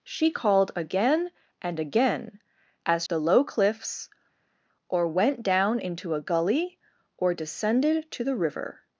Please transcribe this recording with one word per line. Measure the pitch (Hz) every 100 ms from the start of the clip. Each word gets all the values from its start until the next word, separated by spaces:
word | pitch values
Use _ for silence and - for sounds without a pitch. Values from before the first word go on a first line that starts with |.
She | - - 320
called | 320 214 196 190
again | 180 165 185 240 320 349 _ _ _
and | 180 160
again | 156 214 254 156 - - _ _ _ _
as | - 170 -
the | 165
low | 156 208 277
cliffs, | - 202 214 - - - _ _ _ _ _ _ _ _
or | 175 170
went | 165 233 277
down | 214 185 196 240
into | 180 170 175
a | 151
gully, | 147 165 170 277 359 _ _ _ _ _
or | 180
descended | 175 156 - 214 240 302 320 302
to | -
the | 254 247
river. | 160 - - - _